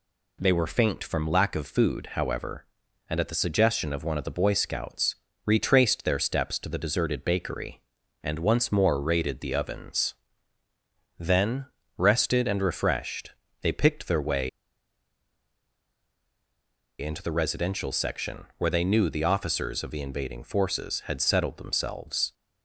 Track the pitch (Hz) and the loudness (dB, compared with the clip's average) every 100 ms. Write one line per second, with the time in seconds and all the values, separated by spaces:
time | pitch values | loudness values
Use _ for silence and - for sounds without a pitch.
0 | _ _ _ _ 95 87 85 - 113 90 | _ _ _ _ 2 4 2 2 2 0
1 | - 82 78 90 98 - 73 - 104 58 | -4 -2 2 2 2 0 -2 2 2 2
2 | - - 69 60 57 52 _ _ _ _ | -6 -4 -2 -2 -4 -8 _ _ _ _
3 | _ 85 85 - 90 80 110 - 76 71 | _ -2 -2 -2 -2 2 2 2 -4 -2
4 | 78 78 73 76 101 101 - - 57 - | -2 -2 -4 0 2 2 -2 -6 -6 -4
5 | - - _ _ - 110 - 131 127 - | -6 -6 _ _ 0 2 6 4 4 0
6 | - 69 - 76 65 - 78 76 78 90 | 0 0 0 0 -2 -6 -6 -4 -2 0
7 | 82 69 - 90 - - 53 - _ _ | 0 -2 0 -2 -2 -8 -8 -12 _ _
8 | _ _ 76 78 87 120 - 101 92 71 | _ _ -4 0 2 2 2 4 4 4
9 | 71 85 73 65 67 69 69 55 50 - | 2 2 0 -4 -2 -2 -2 -8 -6 -4
10 | - - _ _ _ _ _ _ _ _ | -4 -8 _ _ _ _ _ _ _ _
11 | _ - 82 92 104 131 135 _ _ - | _ -8 2 2 2 -2 -8 _ _ 2
12 | 92 113 - 127 117 101 95 - 98 64 | 4 4 2 0 0 0 0 2 0 0
13 | - - - _ _ _ 85 - 156 - | -4 -10 -12 _ _ _ -2 4 2 2
14 | - 82 73 69 65 _ _ _ _ _ | -2 0 2 -2 -2 _ _ _ _ _
15 | _ _ _ _ _ _ _ _ _ _ | _ _ _ _ _ _ _ _ _ _
16 | _ _ _ _ _ _ _ _ _ - | _ _ _ _ _ _ _ _ _ -8
17 | 76 78 - 80 80 - 90 98 69 - | -6 -4 -2 0 -2 -2 -2 -2 -4 -4
18 | 64 - - 53 - _ 85 85 87 110 | -4 -6 -8 -8 -14 _ 0 2 2 4
19 | 87 76 82 98 85 - 62 58 69 76 | 2 2 2 2 0 -2 -4 -4 -6 -6
20 | 69 69 65 60 - 101 95 - - - | -4 -4 -6 -8 -2 0 0 -2 -6 -8
21 | - 71 - 95 80 - - - 58 90 | -6 -2 2 2 0 -6 -4 -4 -4 -8
22 | - - - _ _ _ | -8 -4 -4 _ _ _